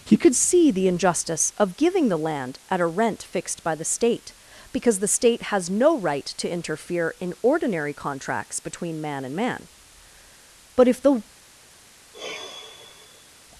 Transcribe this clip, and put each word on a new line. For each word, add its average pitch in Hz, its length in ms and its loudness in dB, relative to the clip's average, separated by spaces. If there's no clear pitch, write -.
He - 140 6
could - 180 6
see 339 360 4
the 185 160 2
injustice 175 680 0
of 196 200 0
giving 339 320 2
the 175 80 2
land 147 420 -4
at 185 120 0
a 170 60 2
rent 190 380 -2
fixed - 380 -6
by 160 120 -2
the 156 100 -10
State, - 480 -2
because 226 280 0
the 202 80 -2
State 233 360 2
has 185 260 -2
no 262 280 4
right 147 280 -4
to - 260 -8
interfere 165 680 -4
in 180 220 -8
ordinary 226 520 0
contracts 135 680 -6
between 160 420 -8
man 143 240 -6
and 127 100 -8
man. 226 320 -4
But 247 120 6
if 247 140 2
the 269 220 4